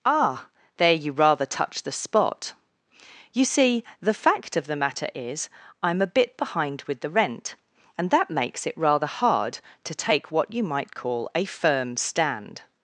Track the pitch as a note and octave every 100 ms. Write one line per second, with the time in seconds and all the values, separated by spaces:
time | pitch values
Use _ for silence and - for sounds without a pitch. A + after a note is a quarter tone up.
0 | B3 D4+ G3+ B2+ - _ _ - E3+ E3
1 | D3 C#3 D#3 D3 C#3 - - - C#3 -
2 | - A3 D3 - - - _ _ _ _
3 | - - - A#3+ C4 - C4 A#3 - -
4 | F#3 G#3+ D#4+ G#4 - E3 D3 D3 C#3 -
5 | - D3 A#2+ D3+ - - - _ F3+ F3
6 | F#3+ C4 A#3+ - C4+ F3 D3 C#3 - C3
7 | D3+ F#3+ E3+ A2+ - - _ _ _ -
8 | F3 D4+ G4+ D3+ B2 - - - D#3 D3
9 | D3 - A#3+ A#2+ G#2 - - _ - D#3
10 | - D#3 - D#3 - A3+ F#3+ C#3+ - -
11 | B2+ A#2+ - E3 G3 - E3 C3+ B2 B2
12 | - - D3+ A2+ G#2 - - _